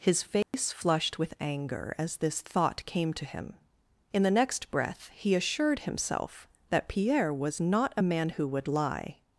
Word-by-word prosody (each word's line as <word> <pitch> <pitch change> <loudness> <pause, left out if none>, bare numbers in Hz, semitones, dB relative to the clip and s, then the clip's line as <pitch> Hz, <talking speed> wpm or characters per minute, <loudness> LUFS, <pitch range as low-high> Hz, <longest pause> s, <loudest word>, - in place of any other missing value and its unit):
His 180 -2 +4
face 220 +7 0
flushed 160 -2 +1
with 160 +1 -2
anger 140 -3 -4
as 160 +2 -3
this 155 -1 0
thought 170 -4 0
came 165 -3 -1
to 155 - -7
him. - - -10 0.6
In 200 -1 +4
the 190 - +5
next 245 +6 +2
breath - - -2
he 200 -3 +2
assured 295 - +2
himself - - -3 0.2
that - - +2
Pierre 230 - +2
was 145 +3 -2
not 210 +10 +3
a 210 - +3
man 165 -3 +2
who 155 -4 -2
would 135 0 -3
lie. 150 -1 -2
170 Hz, 175 wpm, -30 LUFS, 150-205 Hz, 0.6 s, the